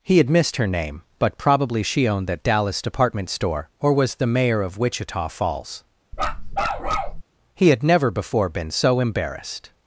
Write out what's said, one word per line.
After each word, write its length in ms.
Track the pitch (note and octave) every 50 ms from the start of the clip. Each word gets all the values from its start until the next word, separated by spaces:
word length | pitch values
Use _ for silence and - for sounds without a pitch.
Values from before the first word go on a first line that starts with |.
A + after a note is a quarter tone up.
| _
He 140 | - F#3
had 120 | F3 C#3 A#2+
missed 260 | D#3+ E3+ D#3 - -
her 120 | - A#2
name, 360 | G2 F2+ F2 D#2+ D2+ C#2+ D#2+ _ _ _ _
but 180 | A#2+ G#2 -
probably 460 | - - C#3+ C#3+ C#3 C#3 A#2+ A#2 A2 G2+
she 240 | - - D3+ C3
owned 200 | A2 G#2 G2 F#2+
that 160 | F#2 F2+ - _
Dallas 380 | A#2+ A2 G#2+ G#2 G2+ F#2+ -
department 480 | - G#2 - - B2+ A#2+ - G#2+ F#2 F2+
store, 400 | - - - F#2 D#2+ D2+ - _ _ _
or 140 | - C#3+ C#3+
was 220 | C#3 C3+ A#2+ -
the 120 | _ C3
Mayor 340 | A#2 A#2 B2+ B2+ B2 A2+ G#2+
of 160 | G2 F2+ F#2
Wichita 520 | G2+ A#2+ B2 - - G#2 - - F2+ E2 D#2+
Falls. 540 | - - G2+ E2+ D2 C2+ B1+ - - - _ _ _ _ _ _ - - - - - - - - - G5 - C6+ - - - C6+ C6+ - - - - - - _ _ _ _ _ _
He 140 | - F#3+ F3
had 140 | C#3 G#2+
never 280 | C3 D#3 F3 E3+ C#3 A#2+
before 380 | F#2 G2 F#2 - - A2+ G2 F2
been 220 | D#2 F#2+ E2 D#2+
so 300 | - - - C3 B2+ B2+
embarrassed. 680 | B2+ A#2 F#2+ G2+ E2 C#2+ C2+ - - - - - - - _ _ _